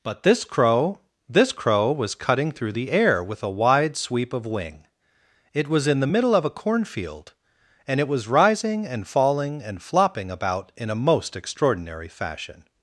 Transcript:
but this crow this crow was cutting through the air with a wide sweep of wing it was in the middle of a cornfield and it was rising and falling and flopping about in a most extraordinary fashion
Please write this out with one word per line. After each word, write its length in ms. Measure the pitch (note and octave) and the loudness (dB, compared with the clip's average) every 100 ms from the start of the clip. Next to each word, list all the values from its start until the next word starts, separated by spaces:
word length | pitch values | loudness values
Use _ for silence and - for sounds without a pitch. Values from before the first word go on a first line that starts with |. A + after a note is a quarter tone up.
but 200 | A#2 G#2 | -8 0
this 200 | F3+ A#3+ | 2 2
crow 560 | - - A#2 A#2 E3 G3 _ _ - | 0 2 4 4 0 -6 _ _ 0
this 240 | C3+ C4 | 2 2
crow 400 | - A#2+ G#2 A2 | 0 2 2 2
was 200 | D3+ G#2+ | 0 -4
cutting 360 | - - B2+ D#3 | -4 0 0 0
through 220 | - A2 | -4 -6
the 180 | A2 B2+ | -4 -2
air 320 | F3+ A3+ F#2+ | 2 2 0
with 180 | F2+ G#2+ | -2 -6
a 80 | G#2 | -6
wide 460 | F#2+ A#2 C3+ D#3 | 0 4 4 2
sweep 380 | C#3+ - B2 B2 | -4 -4 -4 -2
of 120 | B2+ | -6
wing 400 | A2+ G#2+ E2 D2+ _ _ _ _ _ _ _ | -4 -6 -6 -12 _ _ _ _ _ _ _
it 160 | D3 C#3+ | -4 0
was 180 | D#3 C#3 | 0 2
in 140 | C#3 | 2
the 60 | |
middle 300 | C3+ G#3 B3 | 2 2 2
of 100 | G3+ | 2
a 40 | D3 | 0
cornfield 840 | - G#3+ A#3 G3+ - E2+ D2+ - _ _ _ _ _ - | -4 -2 -2 -2 -6 -8 -10 -18 _ _ _ _ _ -4
and 120 | C3+ | -2
it 80 | C#3+ | 0
was 200 | C#3 G#2+ | -2 2
rising 600 | C#3 G3+ G#3+ A3 G#3+ G#3 | 4 4 2 -4 -6 -6
and 200 | A#2+ F#2 | -8 -2
falling 540 | C#3+ C3+ C#3+ C#3+ D3 | 2 2 0 -4 -8
and 220 | G#2+ G2+ | -10 -12
flopping 480 | - F3 G3 A2+ F#2 | -2 2 2 0 -8
about 400 | F#2 G2 F#2 - - | -4 -2 -4 -6 -10
in 120 | A2 | -6
a 60 | |
most 400 | G#2+ C#3 C#3+ - | 0 2 2 0
extraordinary 760 | F#2+ - - C#3+ F#2+ E2+ D#2+ E2+ | -12 -12 -2 0 0 -6 -12 -14
fashion 560 | - F2 D#2 - C#2 _ _ | -10 -10 -8 -14 -16 _ _